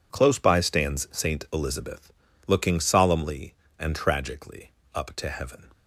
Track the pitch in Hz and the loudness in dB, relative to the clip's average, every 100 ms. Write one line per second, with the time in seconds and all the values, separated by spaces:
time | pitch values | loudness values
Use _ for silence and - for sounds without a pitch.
0 | _ - 139 131 - 87 - 85 73 69 | _ 4 4 6 4 4 2 0 -2 -4
1 | - - - 73 - 80 71 71 58 - | -6 -4 -4 -4 -6 -4 -4 -6 -10 -14
2 | - _ _ _ - 98 - 82 - 98 | -18 _ _ _ 0 0 2 0 4 4
3 | 92 82 76 73 - _ _ _ 80 76 | 6 2 -2 -8 -12 _ _ _ -4 0
4 | - 71 67 - - - - _ _ 76 | 0 0 -4 -12 -14 -18 -20 _ _ -8
5 | 69 - 71 - 65 - - _ | -8 -8 -8 -8 -10 -14 -20 _